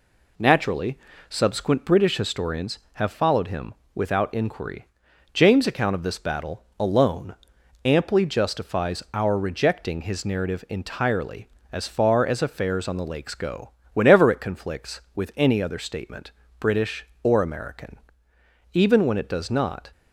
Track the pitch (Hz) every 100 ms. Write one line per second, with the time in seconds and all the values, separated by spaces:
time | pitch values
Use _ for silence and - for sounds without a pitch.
0 | _ _ _ _ 117 156 - 78 98 135
1 | - - - - 110 - - 139 - 185
2 | 190 - 104 - 85 80 98 - _ -
3 | 104 - 160 131 92 82 60 - _ -
4 | 95 98 104 113 110 - 55 50 _ _
5 | _ _ _ - 175 269 240 - 104 95
6 | 87 - - 76 76 82 _ - 101 104
7 | 131 82 92 - _ _ _ _ 127 151
8 | 175 196 175 120 101 - 98 95 87 87
9 | - 107 107 101 95 87 147 180 - 82
10 | 80 95 101 95 92 92 - 101 92 -
11 | 123 104 69 - - _ _ - - -
12 | 110 117 - 120 143 - 95 92 87 90
13 | 82 78 - - 78 60 - _ _ 107
14 | 113 190 170 - 104 90 90 78 - -
15 | _ - 92 - 143 110 87 85 - 80
16 | - - - _ _ _ 107 107 110 -
17 | - _ 120 117 85 78 - - - -
18 | _ _ _ _ _ _ _ 175 202 233
19 | 151 104 - 85 92 127 110 - - _
20 | _